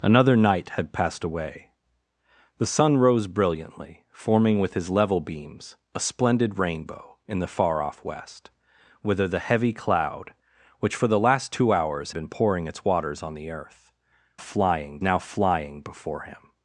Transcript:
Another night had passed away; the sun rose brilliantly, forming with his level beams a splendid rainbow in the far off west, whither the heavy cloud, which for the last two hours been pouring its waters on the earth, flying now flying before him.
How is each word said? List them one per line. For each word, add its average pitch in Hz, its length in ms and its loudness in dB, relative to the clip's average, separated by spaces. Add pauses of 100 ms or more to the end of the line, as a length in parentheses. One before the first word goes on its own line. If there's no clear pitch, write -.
Another 127 320 6
night 104 340 2
had - 280 -6
passed 85 260 -2
away; 80 500 -8 (840)
the - 80 0
sun 151 320 4
rose 123 300 4
brilliantly, 82 840 -4
forming 110 480 2
with 95 140 0
his 87 160 -4
level 95 300 2
beams 78 560 -10 (180)
a 92 60 -6
splendid 120 580 0
rainbow 82 600 -6 (100)
in 107 100 -4
the 90 140 -2
far 80 320 0
off 73 200 -8
west, - 460 -14 (540)
whither 98 240 2
the 87 200 -2
heavy 120 260 2
cloud, 82 600 -2 (460)
which 107 160 -2
for - 120 0
the 107 120 4
last 127 340 2
two 117 180 2
hours 78 420 -2
been 78 160 -8
pouring 95 360 0
its - 200 -10
waters 80 360 0
on 80 120 -10
the 78 180 -12
earth, - 400 -16 (460)
flying 78 600 -2
now 92 200 2
flying 78 600 -2
before 78 400 -10
him. - 280 -18 (140)